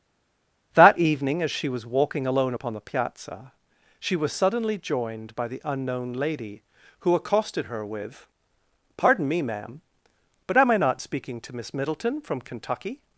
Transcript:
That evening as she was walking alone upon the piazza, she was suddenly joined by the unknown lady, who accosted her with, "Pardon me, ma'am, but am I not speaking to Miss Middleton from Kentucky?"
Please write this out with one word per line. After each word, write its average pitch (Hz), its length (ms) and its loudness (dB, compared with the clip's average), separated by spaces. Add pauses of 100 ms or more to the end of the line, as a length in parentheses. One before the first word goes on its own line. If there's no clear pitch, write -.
(720)
That 175 240 10
evening 156 440 2
as 151 80 -2
she - 180 -4
was 123 180 -4
walking 131 400 0
alone 131 280 0
upon 117 220 -6
the 107 60 -8
piazza, - 720 -6 (460)
she - 180 -4
was 147 160 -2
suddenly 214 460 0
joined 113 560 -4
by 120 140 -4
the 120 160 -10
unknown 127 500 -4
lady, 127 480 -6 (380)
who 175 160 4
accosted 185 500 -2
her 107 180 -8
with, 107 440 -10 (680)
"Pardon 196 320 4
me, 165 140 0
ma'am, 117 400 -6 (640)
but 190 100 -2
am 254 140 6
I 220 80 4
not 139 240 2
speaking 127 400 -8
to 123 160 -12
Miss 117 160 -10
Middleton 156 480 -4
from 143 220 -6
Kentucky?" - 580 -8 (160)